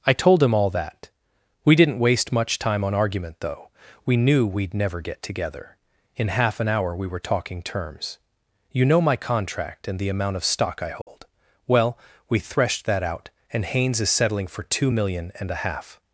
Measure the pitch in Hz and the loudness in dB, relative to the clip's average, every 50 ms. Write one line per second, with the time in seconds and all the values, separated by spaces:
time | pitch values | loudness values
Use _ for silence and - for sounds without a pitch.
0 | _ 139 131 - - 185 185 170 143 123 113 107 101 98 90 90 78 80 - _ | _ 2 0 4 6 6 6 8 6 4 4 4 2 2 0 -2 -4 -6 -10 _
1 | - - _ _ _ _ _ _ _ _ _ _ _ 147 156 156 170 151 120 117 | -20 -20 _ _ _ _ _ _ _ _ _ _ _ 4 8 8 6 4 4 2
2 | 117 120 123 113 - - 123 117 117 - - - - 113 107 101 101 98 101 101 | 2 2 2 2 0 0 0 -2 0 -2 -4 -2 0 0 0 0 0 0 2 0
3 | 107 104 95 98 87 82 82 _ - 76 71 - - - _ _ - - - _ | 0 0 0 -4 -6 -6 -10 _ -6 -6 -6 -8 -14 -20 _ _ -20 -20 -20 _
4 | _ - 123 117 120 135 147 139 117 101 92 104 98 90 - 101 101 98 85 87 | _ 0 2 4 4 4 4 4 2 2 0 -2 -4 -2 -2 -2 -2 -2 -4 -6
5 | 80 87 78 _ - - 101 95 85 78 71 - - - - _ _ _ _ _ | -8 -8 -10 _ -10 -8 -6 -4 -6 -6 -6 -10 -16 -18 -20 _ _ _ _ _
6 | _ _ _ - 113 98 90 120 123 113 - - 113 107 110 110 95 87 87 90 | _ _ _ -2 -2 0 2 2 0 0 0 -2 -2 0 0 0 -2 -2 -4 -4
7 | 98 92 90 90 - - 107 92 - - 92 87 - - - 101 85 76 71 - | -6 -6 -6 -8 -2 -2 -2 -2 -2 -6 -10 -10 -10 -6 -6 -6 -6 -6 -10 -10
8 | - - - _ _ _ _ _ _ _ _ _ _ _ - 127 127 135 156 175 | -12 -12 -12 _ _ _ _ _ _ _ _ _ _ _ 0 2 4 4 4 4
9 | 170 151 131 - - - 120 110 98 - - - 82 - - _ - - 95 92 | 4 2 0 0 -2 -2 -2 -2 -2 -4 -6 -8 -8 -8 -10 _ -8 -6 -4 -2
10 | 98 98 98 98 98 98 95 90 - - - - 110 - 85 - 80 80 - - | -2 -2 -2 -2 -2 -2 -2 -2 -2 -4 0 0 -2 -2 -2 -8 -8 -10 -8 -12
11 | - - - _ - _ _ _ _ _ _ _ _ - 123 120 113 120 120 _ | -16 -18 -18 _ -20 _ _ _ _ _ _ _ _ 4 4 4 4 2 -2 _
12 | - - - _ _ _ 117 104 - - - 147 127 117 - - - - 101 95 | -20 -20 -20 _ _ _ -2 -2 -2 0 0 2 2 2 0 -4 -2 -2 -2 0
13 | 87 82 85 - _ - _ _ _ _ - 117 95 - - 131 127 131 123 113 | -2 -4 -6 -8 _ -20 _ _ _ _ -6 -6 -4 -2 -2 -2 0 0 0 0
14 | 110 - - - 123 107 107 101 95 90 - - - _ - - 139 135 120 113 | 0 0 2 2 2 0 0 -2 -4 -6 -8 -12 -6 _ -2 0 0 2 2 2
15 | 104 98 92 87 85 92 - - 107 90 87 - - 95 78 - - - - _ | 0 0 -2 -4 -6 -8 -8 -8 -6 -6 -6 -4 -4 -4 -6 -6 -10 -16 -20 _
16 | _ _ | _ _